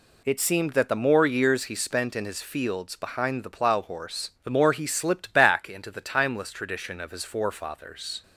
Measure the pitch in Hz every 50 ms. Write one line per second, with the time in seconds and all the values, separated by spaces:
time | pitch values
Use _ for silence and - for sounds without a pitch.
0 | _ _ _ _ _ 135 135 - - - 170 170 165 151 123 135 123 - 113 107
1 | 117 139 151 156 160 147 123 127 131 131 135 120 - - 110 - - - - 123
2 | 123 120 - 113 104 101 92 - - - - 143 127 113 95 92 90 - - _
3 | - - - 120 123 131 131 127 101 101 - - 120 117 113 104 95 - 90 82
4 | 85 85 - - - - _ _ _ 120 127 135 151 156 143 151 156 143 - -
5 | - 165 180 - - - _ 139 131 107 87 - - - 95 95 98 107 98 -
6 | _ - - 131 135 135 123 104 95 - - - 104 92 95 87 - - 92 87
7 | 87 80 90 90 - - - 113 107 101 - - 82 78 76 _ - - - -
8 | - - - - _ _ _